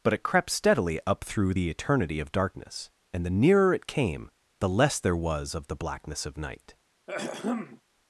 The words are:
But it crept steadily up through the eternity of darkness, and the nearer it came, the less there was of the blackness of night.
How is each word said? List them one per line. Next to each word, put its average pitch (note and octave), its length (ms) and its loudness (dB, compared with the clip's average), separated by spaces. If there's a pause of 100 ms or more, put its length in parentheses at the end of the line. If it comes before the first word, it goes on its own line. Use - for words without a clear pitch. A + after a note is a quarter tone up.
But G#2+ 100 4
it G#2+ 100 -4
crept - 260 2
steadily G#2 560 2
up G2 180 0
through F#2+ 300 0
the F#2 180 0
eternity D#2+ 500 0
of D2 140 -6
darkness, - 580 -4 (220)
and F2 120 -2
the F2+ 60 -2
nearer F3+ 440 6
it - 120 -6
came, D2+ 440 -4 (300)
the G2 80 2
less A#2+ 300 2
there F2+ 180 0
was D#2 380 -4
of D#2+ 120 -8
the D#2 80 -6
blackness D2 500 -8
of C#2+ 120 -10
night. - 380 -12 (1300)